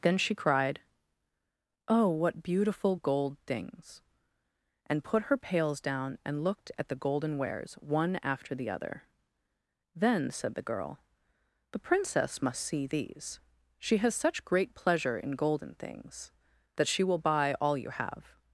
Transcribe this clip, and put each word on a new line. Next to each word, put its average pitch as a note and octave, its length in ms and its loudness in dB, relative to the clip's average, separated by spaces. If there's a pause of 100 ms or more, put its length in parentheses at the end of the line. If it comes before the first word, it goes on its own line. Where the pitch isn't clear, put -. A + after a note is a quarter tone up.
Then F3 160 4
she - 160 0
cried, C3+ 480 2 (1040)
"Oh, A3+ 220 6
what E3 320 2
beautiful G3 540 2
gold C#3 520 0
things!" - 560 -6 (840)
and D3+ 180 -2
put A3 200 2
her C#4 120 2
pails D#3+ 460 0
down C3+ 420 -4
and D3 200 -4
looked - 340 -4
at - 100 -6
the C3+ 140 -6
golden D3 360 -2
wares A#2+ 380 -6
one D#3 480 0
after C3+ 320 -4
the B2 140 -4
other. - 340 -6 (880)
Then F3 380 2
said - 240 -6
the A#2+ 100 -8
girl, F#2+ 340 -6 (720)
"The - 140 -10
princess - 560 0
must B2+ 220 -2
see C#3 220 -4
these, - 540 -6 (380)
she - 200 2
has A3 180 2
such - 300 0
great F#3 280 2
pleasure D#3 440 2
in C#3 140 -4
golden D3+ 420 0
things, - 580 -14 (440)
that D3+ 120 4
she - 160 2
will F#3 140 4
buy D3+ 380 2
all D3 200 2
you B2+ 140 -4
have." - 480 -6 (160)